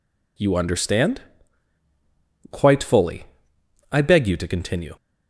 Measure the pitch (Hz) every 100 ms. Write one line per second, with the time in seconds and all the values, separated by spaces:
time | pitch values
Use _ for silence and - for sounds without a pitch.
0 | _ _ _ _ 101 90 87 87 - 104
1 | 160 269 - _ _ _ _ _ _ _
2 | _ _ _ _ - - 143 139 - 117
3 | 85 - - _ _ _ _ _ _ 143
4 | 143 175 107 82 82 87 - 90 78 -
5 | _ _